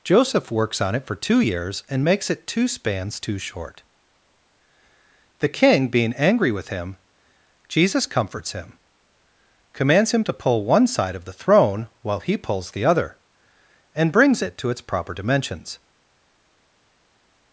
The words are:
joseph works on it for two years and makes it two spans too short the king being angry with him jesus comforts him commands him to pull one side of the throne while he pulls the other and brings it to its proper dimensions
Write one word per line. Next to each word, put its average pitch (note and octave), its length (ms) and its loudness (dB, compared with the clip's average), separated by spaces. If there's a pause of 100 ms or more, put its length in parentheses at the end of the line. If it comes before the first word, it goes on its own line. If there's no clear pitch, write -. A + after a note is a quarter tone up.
joseph A3 460 2
works A2 320 -2
on G2 140 0
it C3+ 100 -4
for G#2+ 100 -6
two A#3+ 260 0
years F#2+ 500 -4
and C3+ 160 -2
makes F#3+ 260 0
it - 180 -6
two A#3+ 200 -2
spans G2 520 -6
too G2+ 180 -6
short - 440 -12 (1600)
the D3 80 0
king D3+ 400 4
being A#2 260 2
angry F3 380 2
with F#2+ 160 -6
him F#2 300 -8 (720)
jesus G3 380 0
comforts - 460 -4
him F2 220 -12 (1000)
commands E3 360 2
him A3+ 140 0
to F3+ 100 -2
pull A2+ 320 0
one G3+ 220 4
side F#2 260 -2
of F#2 100 -12
the F#2 80 -12
throne A2+ 560 2 (140)
while G#2 160 -2
he F#3 180 -2
pulls G2 360 -6
the G2 120 -4
other C#3+ 360 0 (760)
and D#3 200 0
brings B3+ 280 4
it F2+ 160 -8
to A#2+ 120 -4
its B2 120 -6
proper F2+ 320 -4
dimensions G2 680 -4 (1700)